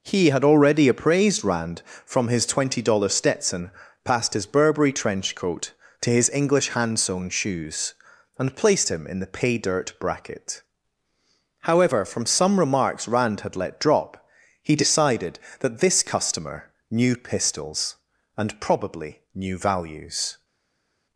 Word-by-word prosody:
He 190 Hz, -6 st, +3 dB
had 135 Hz, -1 st, +1 dB
already 150 Hz, 0 st, +6 dB
appraised 170 Hz, -, +3 dB
Rand, 85 Hz, -4 st, -3 dB, 0.2 s
from 130 Hz, -3 st, -1 dB
his 120 Hz, -1 st, +2 dB
twenty 135 Hz, -2 st, -1 dB
dollar 105 Hz, -3 st, +1 dB
Stetson 90 Hz, -1 st, 0 dB, 0.3 s
past -, -, 0 dB
his 105 Hz, -2 st, -3 dB
Burberry 150 Hz, +2 st, +3 dB
trench 110 Hz, -9 st, -3 dB
coat -, -, -6 dB, 0.3 s
to -, -, -1 dB
his 120 Hz, 0 st, +4 dB
English 140 Hz, 0 st, +1 dB
hand 115 Hz, -2 st, -1 dB
sewn 90 Hz, -2 st, -1 dB
shoes, 85 Hz, -5 st, -4 dB, 0.5 s
and 130 Hz, +1 st, -3 dB
placed 205 Hz, -4 st, +3 dB
him 80 Hz, -3 st, -6 dB
in 95 Hz, +5 st, -8 dB
the 95 Hz, -, -7 dB
pay 120 Hz, +4 st, -2 dB
dirt 95 Hz, -3 st, -4 dB
bracket; -, -, -8 dB, 1.0 s
however, 175 Hz, 0 st, +3 dB
from 115 Hz, -, -7 dB
some 185 Hz, -, +4 dB
remarks 135 Hz, -, +1 dB
Rand 120 Hz, -3 st, 0 dB
had -, -, -10 dB
let -, -, -6 dB
drop, -, -, 0 dB, 0.4 s
he 150 Hz, -, +3 dB
decided 145 Hz, -4 st, +2 dB, 0.2 s
that 125 Hz, -4 st, -4 dB
this 185 Hz, 0 st, +6 dB
customer -, -, -4 dB, 0.2 s
knew 120 Hz, +2 st, +1 dB
pistols, 75 Hz, -9 st, -3 dB, 0.4 s
and 105 Hz, 0 st, -5 dB
probably 75 Hz, -6 st, -4 dB, 0.2 s
knew 95 Hz, -1 st, -7 dB
values. 85 Hz, -5 st, -4 dB
120 Hz, 135 wpm, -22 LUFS, 95-145 Hz, 1.0 s, already